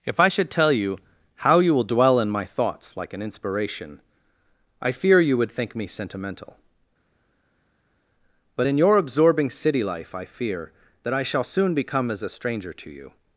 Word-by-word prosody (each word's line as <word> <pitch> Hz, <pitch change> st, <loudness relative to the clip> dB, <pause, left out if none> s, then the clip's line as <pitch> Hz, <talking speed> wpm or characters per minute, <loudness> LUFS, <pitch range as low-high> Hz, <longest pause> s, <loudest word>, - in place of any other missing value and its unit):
If -, -, -7 dB
I 180 Hz, +3 st, +8 dB
should 195 Hz, 0 st, -1 dB
tell 155 Hz, -2 st, +3 dB
you 100 Hz, -7 st, -1 dB, 0.4 s
how 170 Hz, -, +5 dB
you 175 Hz, -3 st, +4 dB
will 125 Hz, -, +2 dB
dwell 125 Hz, +2 st, +4 dB
in 110 Hz, -3 st, -1 dB
my 105 Hz, -1 st, -2 dB
thoughts -, -, -5 dB
like -, -, -9 dB
an 95 Hz, -, -9 dB
inspiration, 100 Hz, -7 st, -7 dB, 0.8 s
I 125 Hz, -, 0 dB
fear 185 Hz, +8 st, +5 dB
you 140 Hz, -6 st, +2 dB
would 115 Hz, -3 st, -1 dB
think 120 Hz, -3 st, -6 dB
me 110 Hz, -2 st, -5 dB
sentimental. 95 Hz, 0 st, -11 dB, 2.0 s
But 125 Hz, +2 st, +1 dB
in 140 Hz, +1 st, +1 dB
your 195 Hz, +7 st, +6 dB
absorbing 155 Hz, -, +3 dB
city 135 Hz, -2 st, -1 dB
life 90 Hz, -4 st, -7 dB
I -, -, -8 dB
fear -, -, -7 dB, 0.3 s
that -, -, -3 dB
I 135 Hz, 0 st, -1 dB
shall 130 Hz, -1 st, -1 dB
soon 190 Hz, +7 st, 0 dB
become 135 Hz, -4 st, -2 dB
as 105 Hz, -, -8 dB
a -, -, -6 dB
stranger 110 Hz, -6 st, -6 dB
to -, -, -16 dB
you." 70 Hz, -1 st, -17 dB
125 Hz, 180 wpm, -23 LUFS, 105-155 Hz, 2.0 s, I